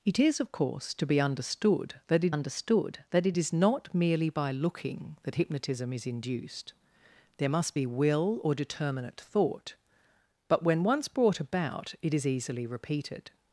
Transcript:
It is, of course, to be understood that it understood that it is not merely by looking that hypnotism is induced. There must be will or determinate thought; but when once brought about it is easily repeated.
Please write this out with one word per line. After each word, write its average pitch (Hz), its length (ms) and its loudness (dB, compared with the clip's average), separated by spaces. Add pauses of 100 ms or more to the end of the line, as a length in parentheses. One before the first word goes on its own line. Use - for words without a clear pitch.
It 190 140 2
is, 302 220 4
of 254 120 -2
course, - 440 -4
to - 100 -2
be 143 160 4
understood 139 720 0 (120)
that 165 160 4
it 170 120 2
understood - 680 0 (120)
that 180 140 4
it 180 120 2
is 170 160 0
not 196 400 2
merely 165 380 2
by 143 220 -2
looking - 720 -4
that 135 100 -6
hypnotism 131 580 -2
is 123 140 -8
induced. 120 680 -8 (640)
There 139 120 0
must 165 240 -2
be 135 160 -2
will 147 560 2
or 151 100 2
determinate 135 680 -4
thought; - 540 -2 (760)
but 165 140 4
when 165 200 4
once 269 240 0
brought 226 320 2
about - 640 -4
it 156 100 0
is 143 140 0
easily 123 400 -4
repeated. - 640 -8 (220)